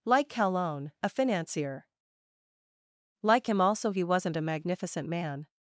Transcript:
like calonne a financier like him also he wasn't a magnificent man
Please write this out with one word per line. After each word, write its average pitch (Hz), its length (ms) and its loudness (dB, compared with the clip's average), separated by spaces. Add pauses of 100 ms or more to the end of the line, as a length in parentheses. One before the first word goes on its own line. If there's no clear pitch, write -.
like 269 260 4
calonne 180 640 -2 (100)
a 202 60 -2
financier 165 760 -2 (1300)
like 226 280 4
him 208 120 2
also 208 300 2
he 185 140 -2
wasn't 180 320 0
a 160 60 -2
magnificent 160 680 -4
man 156 400 -6 (240)